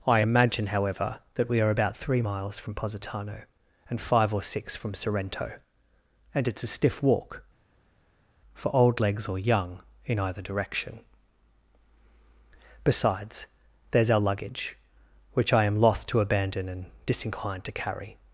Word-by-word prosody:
"I 115 -3 +6
imagine, 115 0 +4
however, 100 -2 -2 0.2
that 120 0 0
we 120 -1 +2
are 110 - +4
about 105 0 +1
three 130 -4 0
miles 100 -3 -4
from 105 - -9
Positano 105 0 -7 0.5
and 120 -2 -5
five 110 -3 +3
or 100 - -2
six - - -1
from 105 -3 -8
Sorrento, 100 -1 -3 0.8
and - - 0
it's - - -1
a - - +2
stiff - - +5
walk, - - +1 1.1
for - - -5
old 120 -2 +5
legs 105 0 0
or 95 -2 -4
young, 95 -4 0 0.2
in 115 - -1
either 95 +1 -3
direction. 100 +1 -5 1.8
Besides, 100 +3 +3 0.4
there's 120 -1 +4
our 105 -2 +5
luggage, 100 0 -3 0.6
which - - +2
I 110 - +6
am 105 +1 0
loth 110 -4 +4
to 115 - +2
abandon 95 -2 -1
and 90 0 -9 0.2
disinclined 95 -1 -2
to - - -3
carry." - - -7
105 Hz, 145 wpm, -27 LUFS, 100-115 Hz, 1.8 s, I